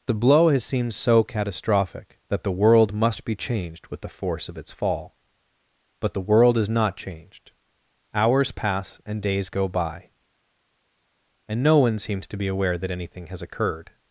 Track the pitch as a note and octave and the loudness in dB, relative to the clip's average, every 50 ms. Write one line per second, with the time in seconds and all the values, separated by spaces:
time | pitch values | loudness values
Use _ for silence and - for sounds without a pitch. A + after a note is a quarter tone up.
0 | _ - A#2 G#2 A2+ B2+ C#3+ D#3 E3+ E3 D3 B2+ - - C#3 B2+ A#2+ A#2+ G#2+ - | _ -2 -2 2 4 4 6 6 6 4 4 2 0 -2 -4 -2 -2 -4 -6 -2
1 | - B2 A#2 A2+ A2 - - G#2+ G#2 G2+ G2 - - - G#2 G2 G2 - - F#2 | 2 4 6 6 4 4 -2 -4 -4 -4 -6 -6 -2 2 2 2 2 -2 -6 -16
2 | F#2 _ _ _ _ _ G2+ F#2+ - G2+ F#2 F2+ G#2 A2 A#2 A2+ A2+ G#2+ G2+ G#2 | -16 _ _ _ _ _ -4 -2 -2 -4 0 4 4 6 6 6 6 4 2 0
3 | A2 A#2 A2 - - A#2 A2 - - - A#2+ G#2+ F2+ E2+ E2 - - _ - - | 0 0 0 -4 -6 -6 -6 -6 -4 -4 -4 -4 -4 -6 -10 -16 -12 _ -12 -12
4 | - F#2 - - G2+ F#2 E2+ D#2+ - - E2+ E2 D2 - - - - G2 F2 D2+ | -12 -14 -12 -6 -4 -4 -4 -4 -6 -10 -12 -14 -14 -16 -10 -4 -4 -2 -2 -4
5 | D#2 D#2+ _ _ _ _ _ _ _ _ _ _ _ _ _ _ _ _ _ _ | -8 -14 _ _ _ _ _ _ _ _ _ _ _ _ _ _ _ _ _ _
6 | - G#2 - G2+ F#2 G2 G#2+ A2 A#2+ B2 A#2 A#2 G#2+ G2+ A2+ A2+ A2 G2+ F#2+ - | -6 -4 -4 -4 0 2 4 6 6 4 4 2 0 0 0 0 0 -2 -4 -6
7 | - - E2+ D#2+ D#2+ F#2 _ - _ - _ _ _ _ _ _ _ _ _ _ | -12 -12 -12 -12 -18 _ _ -20 _ -20 _ _ _ _ _ _ _ _ _ _
8 | _ _ - G#2+ A2 A#2 C3 C#3 C3+ - - - - G#2 F#2+ G2 F#2+ - - - | _ _ -2 0 2 2 2 2 0 -2 -4 -4 -4 -2 -2 -2 -6 -8 -16 -18
9 | _ G#2+ G#2+ G#2+ G2 G2+ G2 G2 F#2+ - - G2 G2 F#2 F#2 F#2 F2 E2 D#2 F2+ | _ -8 -8 -4 -2 -2 -2 -2 -4 -4 -2 -4 -4 -2 -2 -4 -4 -4 -6 -12
10 | - _ _ _ _ _ _ _ _ _ _ _ _ _ _ _ _ _ _ _ | -18 _ _ _ _ _ _ _ _ _ _ _ _ _ _ _ _ _ _ _
11 | _ _ _ _ _ _ _ _ _ - G#2+ A#2 C3 D3+ D#3+ D3+ C3 A#2+ A2 G#2+ | _ _ _ _ _ _ _ _ _ -6 -4 0 4 4 6 6 4 4 2 -2
12 | - - G2+ F#2+ - - - G2 G2+ F#2+ F#2+ F#2+ G2 F#2 F2+ F2 F#2+ F2+ F2+ F2+ | -4 -4 -4 -6 -6 -8 -6 -4 -4 -2 0 0 0 0 0 -2 -4 -6 -6 -6
13 | F2+ E2+ _ F2+ F2 D#2+ F#2 E2+ F2 - - - A2+ G2 D#2+ D#2+ D#2+ - _ _ | -8 -10 _ -16 -12 -10 -10 -10 -10 -12 -6 -4 -4 -4 -4 -6 -12 -20 _ _
14 | _ _ | _ _